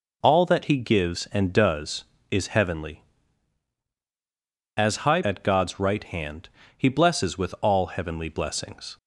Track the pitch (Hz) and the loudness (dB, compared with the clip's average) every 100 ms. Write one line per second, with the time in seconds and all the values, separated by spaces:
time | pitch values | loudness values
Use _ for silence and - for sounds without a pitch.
0 | _ _ 127 160 175 170 - 139 113 107 | _ _ 4 4 4 0 2 -2 4 2
1 | 87 85 - 104 95 90 104 76 76 - | 2 -2 -4 -2 2 4 2 2 -6 -12
2 | - _ _ 101 - 110 92 80 78 80 | -12 _ _ -4 0 0 0 -2 -8 -14
3 | _ _ _ _ _ _ _ _ _ _ | _ _ _ _ _ _ _ _ _ _
4 | _ _ _ _ _ _ _ - 107 - | _ _ _ _ _ _ _ 0 0 2
5 | 143 170 139 92 - 95 90 - 98 101 | 0 2 0 -2 2 2 0 -2 -2 -2
6 | - 90 76 76 - _ - _ 135 131 | -6 -10 -8 -12 -18 _ -20 _ 0 4
7 | 170 - 92 - 90 - 107 98 87 - | 2 2 -4 -2 -6 -2 0 0 0 -6
8 | 87 80 82 - 76 - - - - - | -6 -6 -6 -6 -6 -6 -10 -16 -18 -18